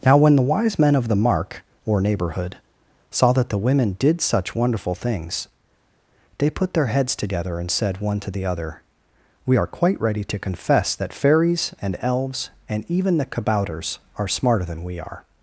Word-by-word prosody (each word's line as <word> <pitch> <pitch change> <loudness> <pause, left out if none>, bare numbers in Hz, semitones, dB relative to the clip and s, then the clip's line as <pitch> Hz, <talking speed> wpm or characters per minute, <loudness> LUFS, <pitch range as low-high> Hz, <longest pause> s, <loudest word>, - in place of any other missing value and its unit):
Now 135 +2 +8
when 150 0 +7
the 135 - +6
wise 195 - +1
men 145 -1 +6
of 120 -4 0
the 110 - +3
mark, 115 +4 0 0.2
or 105 -3 +1
neighborhood, 90 -3 -2 0.5
saw 125 -1 +4
that 125 -1 +1
the 105 - -1
women 120 -4 +1
did 160 +5 +3
such 95 - 0
wonderful 115 -6 -1
things, 90 -6 -4 0.9
they 145 +1 +2
put 185 +3 -3
their 155 -6 +2
heads 130 +2 +1
together 90 -3 -4
and 85 0 -6
said 95 0 0
one 105 0 -1
to 100 0 -7
the 95 0 -5
other: 85 -4 -5 0.6
"We 130 0 +4
are - - +1
quite 180 +3 0
ready 105 -2 -1
to 100 -1 -6
confess 95 -3 +1
that - - -6
fairies, 165 +4 +3
and 95 -3 -3
elves, 130 +1 -2 0.2
and 105 -1 -4
even 180 0 +1
the 140 - -1
kabouters 100 -10 -2 0.2
are 105 - -3
smarter 115 0 +1
than 85 -1 -8
we 90 0 -7
are. - - -11
110 Hz, 185 wpm, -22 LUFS, 95-140 Hz, 0.9 s, Now